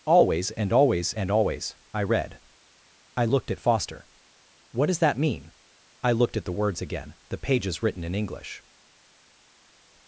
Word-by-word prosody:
"Always 90 +4 +6
and 110 -1 -2
always 115 -10 +5
and 105 -4 -3
always," 110 +2 +1 0.2
I - - -1
read. - - -1 0.8
I 120 - +3
looked 130 +3 +1
at - - -3
Foster. 115 -4 0 0.6
"What 140 +5 +1
does 185 -3 +1
that 155 -4 +3
mean?" 155 -1 -1 0.5
I 120 - +5
looked 120 -1 +2
at 110 - -3
the 90 - -4
words 105 -2 -1
again, - - -7
the - - -4
pages 115 -9 -1
written 95 -6 -1
in 85 +3 -4
English. 105 -2 -6
110 Hz, 155 wpm, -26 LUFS, 95-125 Hz, 0.8 s, Always